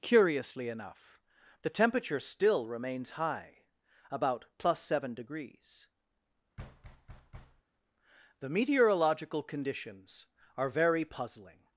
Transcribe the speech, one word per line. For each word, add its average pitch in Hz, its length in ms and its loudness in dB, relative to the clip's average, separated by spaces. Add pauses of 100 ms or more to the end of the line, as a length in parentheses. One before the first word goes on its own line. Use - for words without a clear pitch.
Curiously 151 640 4
enough 110 520 -10 (440)
the 160 60 -2
temperature 226 500 2
still 190 460 2
remains 123 460 -6
high, 147 480 -6 (500)
about 127 360 -2 (120)
plus 170 220 2
seven 139 340 -2
degrees. 123 760 -12 (2500)
The 135 80 -8
meteorological 175 920 2
conditions 117 880 -8 (280)
are 135 140 -2
very 165 340 2
puzzling. 110 560 -10 (160)